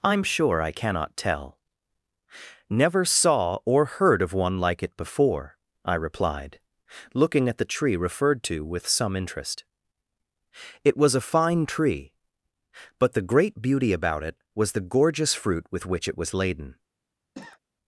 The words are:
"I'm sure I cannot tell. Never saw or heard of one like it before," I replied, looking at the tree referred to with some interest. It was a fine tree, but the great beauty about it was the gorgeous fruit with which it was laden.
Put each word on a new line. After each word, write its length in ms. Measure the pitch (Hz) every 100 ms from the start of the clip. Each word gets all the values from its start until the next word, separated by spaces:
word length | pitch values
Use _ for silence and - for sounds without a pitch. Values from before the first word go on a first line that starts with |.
"I'm 200 | 196 202
sure 380 | 196 - 151 82
I 100 | 78
cannot 460 | - 113 90 76 -
tell. 420 | 101 76 67 _ _ _ _ _ _ _ _ - - - _
Never 360 | 110 156 185
saw 540 | 180 - 170 139 87 95
or 200 | - 135
heard 360 | 147 - 190 101
of 120 | 90
one 260 | 95 90 92
like 220 | 87 87
it 160 | 90 -
before," 600 | 85 - 139 78 71 _ _ _
I 100 | -
replied, 640 | 85 80 - 87 73 69 - _ _ _ - -
looking 340 | 127 160 147 127
at 100 | -
the 120 | -
tree 240 | - 143
referred 480 | 90 87 - 143 131
to 220 | - 82
with 220 | 78 87 -
some 280 | - 107
interest. 480 | 95 90 - 71 - _ _ _ _ _ _ _ _ _ - - -
It 140 | 143 127
was 160 | 147
a 160 | 127 -
fine 360 | 160 165 170
tree, 480 | 156 - 151 76 69 _ _ _ _ _ _ - - _
but 160 | 127
the 80 | 113
great 400 | 92 127 202 -
beauty 320 | 120 139 123
about 300 | 87 85 76
it 120 | 78 - _
was 160 | 107 104
the 160 | 110 90
gorgeous 460 | 127 156 147 151
fruit 320 | - 110 82 -
with 160 | 90
which 220 | 92 90 -
it 100 | -
was 160 | 85
laden. 440 | 95 95 76 69 - _ _ _ _ _ - - - _ _